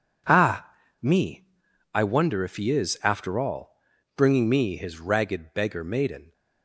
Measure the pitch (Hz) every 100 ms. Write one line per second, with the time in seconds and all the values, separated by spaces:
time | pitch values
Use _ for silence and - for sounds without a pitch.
0 | _ _ - 170 151 - - _ _ _
1 | 123 185 95 - _ _ _ _ _ 104
2 | 104 127 170 98 90 - 104 147 90 -
3 | 104 104 - 101 135 69 - _ _ _
4 | _ - 139 135 113 139 110 80 87 82
5 | 85 107 101 92 78 101 104 90 82 117
6 | 143 76 78 _ _ _